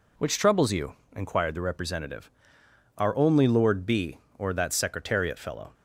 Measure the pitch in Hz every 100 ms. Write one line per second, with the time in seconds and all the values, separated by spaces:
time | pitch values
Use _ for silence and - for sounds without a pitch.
0 | _ _ 151 - 202 196 127 95 71 -
1 | _ - 98 92 82 80 90 85 87 87
2 | 71 62 - _ _ _ _ _ _ -
3 | 104 120 151 151 131 117 113 98 92 113
4 | 85 - _ - 98 90 85 - 95 87
5 | - 104 87 - - 57 - _